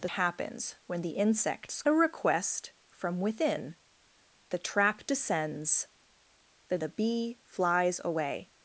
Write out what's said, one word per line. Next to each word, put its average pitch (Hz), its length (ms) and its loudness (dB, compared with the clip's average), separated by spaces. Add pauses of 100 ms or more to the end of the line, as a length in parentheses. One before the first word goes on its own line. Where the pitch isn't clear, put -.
The - 80 -4
happens - 680 -4 (120)
when 175 140 -4
the 170 100 -4
insects - 760 0
a 302 60 6
request 302 800 2 (180)
from 175 300 -4
within, 202 560 0 (720)
the 180 100 -2
trap 202 480 0
descends, 156 800 -2 (840)
the 185 80 2
the 160 100 -2
Bee 233 560 -2
flies 180 600 2
away. 143 480 -2 (120)